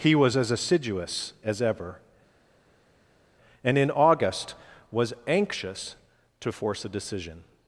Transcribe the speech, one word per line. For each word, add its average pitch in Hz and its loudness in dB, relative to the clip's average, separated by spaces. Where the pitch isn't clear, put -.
He 156 6
was 131 6
as 123 0
assiduous 117 -2
as 107 -2
ever, 104 -4
and 131 4
in 139 4
August 143 2
was 113 -2
anxious 160 -4
to 117 -4
force 104 -4
a 107 -10
decision. 85 -8